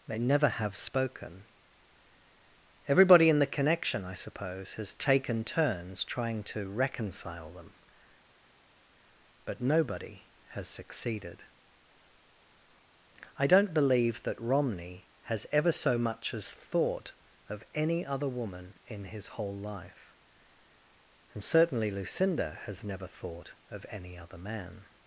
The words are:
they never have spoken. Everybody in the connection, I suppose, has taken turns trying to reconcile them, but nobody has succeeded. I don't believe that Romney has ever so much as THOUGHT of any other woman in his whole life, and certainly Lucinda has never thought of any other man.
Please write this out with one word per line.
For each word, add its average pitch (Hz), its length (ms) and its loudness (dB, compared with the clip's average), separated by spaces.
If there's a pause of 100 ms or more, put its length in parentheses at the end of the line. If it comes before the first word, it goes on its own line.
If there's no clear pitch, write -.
they 110 100 -4
never 131 320 4
have 107 260 0
spoken. 107 680 -4 (1400)
Everybody 170 420 10
in 151 100 6
the 143 60 6
connection, 139 580 0
I 92 100 -8
suppose, 95 600 -8
has 107 200 -6
taken 135 500 2
turns 92 600 -2
trying 117 420 -4
to 104 220 -6
reconcile 95 840 -4
them, 87 220 -16 (1700)
but 101 160 -6
nobody 117 640 -2 (260)
has 98 180 -8
succeeded. - 760 -6 (2000)
I 139 80 2
don't 180 280 6
believe 127 480 4
that 110 180 -4
Romney 107 680 -2 (140)
has 110 300 -4
ever 156 200 4
so 123 260 0
much 117 340 -2
as 110 220 -6
THOUGHT - 580 -2 (360)
of 104 160 -8 (100)
any 165 300 0
other 139 240 -2
woman 92 460 -6 (120)
in 101 180 -8
his 98 240 -10
whole 101 280 -6
life, 98 580 -10 (1200)
and 104 80 -6
certainly 135 480 2
Lucinda 98 720 -2
has 101 200 -8
never 95 220 -6
thought 85 460 -10 (180)
of 101 200 -10
any 90 260 -10
other 87 220 -14
man. 90 460 -8 (240)